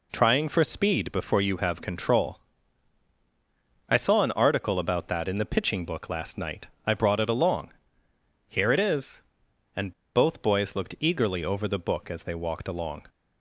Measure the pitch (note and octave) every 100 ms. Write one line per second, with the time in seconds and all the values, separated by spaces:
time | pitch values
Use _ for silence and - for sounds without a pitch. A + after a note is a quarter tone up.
0 | _ - A2+ C3 D#3 - D#3 - G3+ D#3
1 | F2 F#2+ - G#2 G2 F#2 F#2 E2+ - E2+
2 | - A#2+ C#2+ - _ _ _ _ _ _
3 | _ _ _ _ _ _ _ _ _ A#2+
4 | - G#3+ C#3 - B2+ C3+ - F#2 E2+ F2
5 | - E2+ E2+ G2 G#2+ - - F#2+ E2 D#2+
6 | - E2 E2 - E2 D2+ - _ - A2
7 | G#2+ G#2 A2 A#2 F3 G2+ - _ _ _
8 | _ _ _ _ _ - G#2 D3+ G#3 D3
9 | - - _ _ _ _ _ - G2 -
10 | _ - D#3 - A2 G2+ G2+ G2+ F2+ -
11 | D#3 E3+ G#2+ F2+ E2 G2 G#2 G2 F#2 E2
12 | - - - E2+ E2 D#2+ - F2 E2 C#2+
13 | - _ _ _